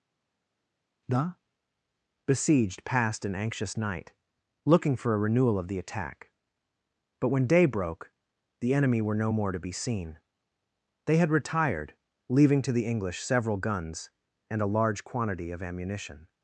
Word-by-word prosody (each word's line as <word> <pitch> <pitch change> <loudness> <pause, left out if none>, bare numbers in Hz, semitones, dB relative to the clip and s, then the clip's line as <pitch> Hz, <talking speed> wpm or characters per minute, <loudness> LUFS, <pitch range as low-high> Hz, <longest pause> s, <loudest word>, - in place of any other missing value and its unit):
The 135 +8 -1 0.9
besieged 125 - +2
passed 115 -4 0
an 100 - -4
anxious 105 0 -5
night, 105 -6 -5 0.5
looking 155 -3 +5
for 115 0 -1
a 105 - +2
renewal 110 +1 +3
of 90 -2 -6
the 100 - -4
attack. 90 - -9 0.9
But - - +1
when 130 -2 +2
day 175 +1 +8
broke, 95 - -3 0.5
the 120 +2 +1
enemy 130 -5 +3
were 105 0 -1
no 110 0 0
more 105 -3 0
to 95 - -5
be 90 +2 -8
seen. 90 -5 -5 0.9
They 155 - +4
had 170 -1 +4
retired, 150 - 0 0.3
leaving 140 +1 +6
to 130 - -1
the 120 -2 +1
English 100 -6 -3
several 115 -5 +1
guns 95 -5 -5 0.4
and 110 0 -3
a 105 - +1
large 110 0 0
quantity 95 -9 -4
of 85 +2 -10
ammunition. 90 -3 -8
110 Hz, 145 wpm, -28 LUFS, 95-130 Hz, 0.9 s, day